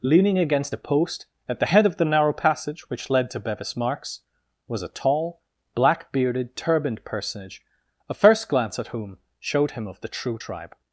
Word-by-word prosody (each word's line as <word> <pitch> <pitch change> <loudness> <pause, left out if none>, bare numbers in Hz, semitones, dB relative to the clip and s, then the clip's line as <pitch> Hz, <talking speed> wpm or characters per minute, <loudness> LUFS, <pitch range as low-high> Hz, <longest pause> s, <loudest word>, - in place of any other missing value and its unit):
Leaning 185 +8 +5
against 145 -4 +1
a - - -3
post 150 +4 -1 0.2
at 125 - -3
the - - +3
head 205 +4 +6
of 180 - -1
the 170 - +2
narrow 155 -1 +4
passage 155 0 -1
which 125 +1 -6
led 130 -1 +2
to - - -6
Bevis 105 -1 -5
Marks 120 0 -4 0.5
was - - -4
a - - -7
tall, 160 +5 -1 0.3
black 160 +7 +2
bearded, 125 -1 -1
turbaned 150 -8 -1
personage, 100 -2 -7 0.4
a - - -4
first 220 +2 +7
glance 125 -6 0
at - - -5
whom 105 -5 -8 0.2
showed 145 - 0
him 110 -3 -8
of 95 0 -13
the 110 - -8
true 115 -2 -5
tribe. - - -11
140 Hz, 185 wpm, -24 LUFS, 120-160 Hz, 0.5 s, first